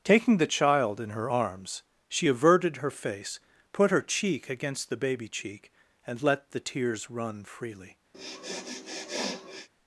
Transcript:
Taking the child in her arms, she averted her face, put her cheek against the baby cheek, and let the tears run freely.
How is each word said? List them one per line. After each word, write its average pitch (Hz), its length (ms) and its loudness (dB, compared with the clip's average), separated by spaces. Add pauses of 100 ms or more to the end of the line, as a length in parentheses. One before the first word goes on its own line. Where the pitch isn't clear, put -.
Taking 226 340 6
the 160 100 4
child 139 520 2
in 110 120 -8
her 110 180 -4
arms, 98 560 -2 (240)
she - 220 0
averted 151 500 6
her 131 140 -6
face, - 480 -8 (340)
put 196 180 4
her 170 100 4
cheek - 480 -2
against 139 400 -6
the 123 80 -4
baby 120 300 -2
cheek, - 440 -12 (340)
and 120 180 -8
let 143 300 0
the 123 80 -4
tears 120 500 -4
run 113 340 -8
freely. 107 540 -14 (1900)